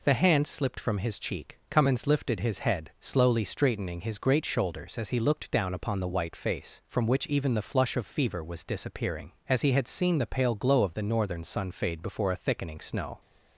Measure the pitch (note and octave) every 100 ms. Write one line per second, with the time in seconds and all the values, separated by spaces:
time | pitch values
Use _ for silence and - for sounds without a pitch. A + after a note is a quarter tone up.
0 | - A#2+ F3+ D3+ D3 - C3+ - - G2+
1 | A2 - - F2+ - - _ D#3 C#3 B2
2 | C#3 D3 - G2+ A2+ G2+ B2+ F2 D#2+ _
3 | - C3+ B2+ A#2 G#2 - C#3 G#2 F#2 F2
4 | A2+ G#2 C3 D3 - - F#2 E2 D#2+ -
5 | A2 A#2+ A#2 D3+ - A#2 F#2+ F#2 - G2
6 | F#2 F2+ E2+ - A2+ E2 - - _ C3
7 | A2+ C3 - C#3+ C3 A2+ - C3 B2+ C3
8 | G#2 - B2 F2 D#2+ E2+ - G2+ - -
9 | G#2 D#2 D2 _ - B2+ D3 C3 B2 -
10 | F3+ E3 A#2 - B2+ A2 B2+ C#3 G2 G#2+
11 | G#2 A2+ G2+ E2+ E2 - F#2+ - F#2+ E2
12 | F#2+ - G2 F#2 - B2 E2+ D#2 - G2
13 | C#2+ - _ _ _